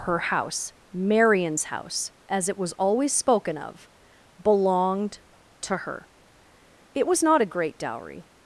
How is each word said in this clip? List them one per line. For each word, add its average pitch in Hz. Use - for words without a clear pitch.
Her 170
house -
"Marion's 190
house," -
as 190
it 196
was 180
always 226
spoken 196
of -
belonged 190
to 190
her. -
It 277
was 349
not 311
a 220
great 165
dowry. 113